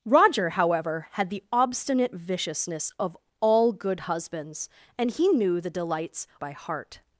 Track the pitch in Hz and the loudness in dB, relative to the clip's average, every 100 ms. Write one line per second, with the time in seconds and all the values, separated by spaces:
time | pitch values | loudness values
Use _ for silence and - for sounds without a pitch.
0 | 220 285 403 240 175 190 175 165 165 160 | 6 6 6 4 -2 0 2 2 -2 -6
1 | 160 - 185 202 _ 240 254 247 - 262 | -6 -4 -4 -4 _ 2 2 0 -2 0
2 | 247 180 170 180 - - - 156 - - | 0 -4 -6 -4 -4 -6 -6 -6 -8 -4
3 | 175 165 _ _ 220 220 233 196 196 185 | -6 -6 _ _ 4 6 4 2 -4 -4
4 | - 170 - 165 151 156 - _ _ - | -4 -6 -4 -10 -10 -12 -14 _ _ -4
5 | 240 226 359 302 190 175 175 180 170 160 | -4 2 4 4 2 0 -4 -6 -4 -4
6 | 165 - - _ 143 139 - 151 - - | -6 -10 -16 _ -12 -10 -8 -8 -8 -20
7 | _ | _